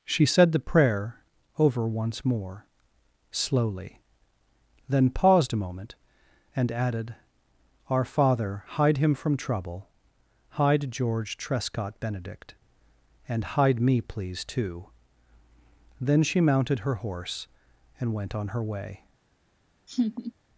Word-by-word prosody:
She 155 - +4
said 175 +5 +7
the 160 - +2
prayer 120 -7 +2 0.4
over 130 -7 +3
once 115 +1 -4
more, 105 -5 -3 0.7
slowly, 110 -7 -2 0.9
then 130 -1 +4
paused 180 -4 +5
a - - 0
moment, 95 +3 -8 0.6
and 125 -3 +1
added: 115 -1 -3 0.7
"Our 130 0 +2
Father, 115 -7 +1
hide 150 -1 +2
him 150 -1 +4
from 145 +1 -1
trouble. 95 -7 -6 0.6
Hide 145 -2 +2
George 115 -4 -3
Trescott 115 -5 -4
Benedict. 100 -4 -9 0.7
And 115 -2 -2
hide 135 -3 +2
me, 125 -1 +4
please, 95 -6 -8
too." 95 -9 -5 1.1
Then 145 +4 +4
she 155 +4 +2
mounted 135 -3 +3
her 135 -4 -2
horse, 90 -4 -7 0.5
and 115 -3 -2
went 100 -2 -6
on 105 -1 -4
her 115 +3 -4
way. 100 -2 -8
120 Hz, 115 wpm, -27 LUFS, 105-140 Hz, 1.1 s, said